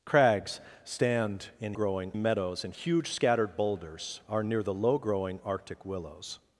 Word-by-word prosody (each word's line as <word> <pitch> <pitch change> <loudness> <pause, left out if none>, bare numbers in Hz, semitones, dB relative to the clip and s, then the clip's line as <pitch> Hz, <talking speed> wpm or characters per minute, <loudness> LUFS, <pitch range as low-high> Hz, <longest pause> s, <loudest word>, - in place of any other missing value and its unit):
Crags - - +5 0.2
stand 110 -5 0
in 105 -2 -5
growing 95 -3 -2
meadows, 100 -5 0
and 90 -1 -9
huge, 170 -1 0
scattered 115 -3 +3
boulders 90 -6 -3
are 110 +1 0
near 110 0 0
the 100 - -1
low 115 +9 +3
growing 95 -4 -2
Arctic 95 -1 -6
willows. 90 -6 -8
105 Hz, 145 wpm, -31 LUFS, 95-110 Hz, 0.2 s, Crags